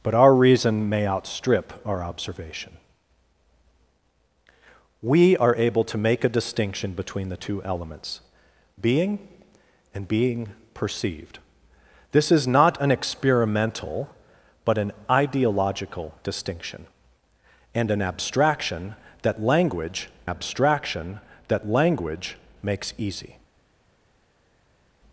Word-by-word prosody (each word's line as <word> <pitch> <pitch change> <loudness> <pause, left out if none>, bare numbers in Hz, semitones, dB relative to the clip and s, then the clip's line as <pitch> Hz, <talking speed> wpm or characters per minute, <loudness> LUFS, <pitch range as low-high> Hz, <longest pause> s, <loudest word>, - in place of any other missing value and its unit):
But 110 - -2
our 135 +3 +10
reason 120 -5 +5
may 105 0 +1
outstrip 95 -1 -1
our 95 -4 -3
observation. 85 0 -9 2.3
We 175 +10 +6
are 120 0 +4
able 115 -1 +2
to - - -6
make 115 +4 +1
a - - +5
distinction 110 -5 -3
between 95 +1 -7
the 90 - -8
two 100 -2 -7
elements 85 -5 -7 0.6
being 170 - +1 0.7
and 100 -1 -9
being 115 +1 0 0.2
perceived. 100 -6 -6 0.7
This 150 +2 +4
is 155 -6 +5
not 145 +5 +5
an 140 -1 +3
experimental 115 -4 0 0.6
but 110 -1 +2
an 100 -1 -3 0.2
ideological 100 - 0
distinction, - - -7 0.9
and 115 -2 -1
an 105 -1 0
abstraction 95 - -1 0.3
that 110 -1 -1
language 110 - +1 0.2
abstraction 105 - -1 0.3
that 105 -1 -1
language 110 - 0 0.3
makes 100 -1 -4
easy. 100 -6 -8
110 Hz, 100 wpm, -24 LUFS, 95-130 Hz, 2.3 s, our